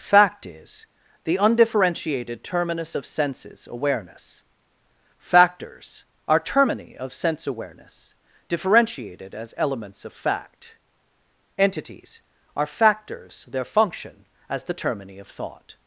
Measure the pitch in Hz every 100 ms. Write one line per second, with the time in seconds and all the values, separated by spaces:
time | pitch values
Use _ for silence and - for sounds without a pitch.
0 | - 202 202 - 90 78 - - - _
1 | _ _ - 180 208 233 220 214 185 165
2 | 160 131 117 117 - 180 170 165 160 143
3 | - - 143 127 - - - 123 143 123
4 | 90 - - - _ _ _ _ _ _
5 | _ _ - 180 175 - 85 64 - -
6 | _ _ - 160 - 269 262 120 90 -
7 | 127 - 175 156 - 113 92 82 - -
8 | - _ _ _ _ 165 190 220 226 -
9 | 104 90 95 104 113 - 151 127 101 -
10 | 107 - 151 110 - _ - - _ _
11 | _ _ _ _ _ - 196 160 - 101
12 | - - _ _ _ - 147 - 220 208
13 | - 92 92 - - 131 123 214 208 -
14 | - - _ _ _ 139 - 175 147 104
15 | 98 95 98 - 101 71 _ -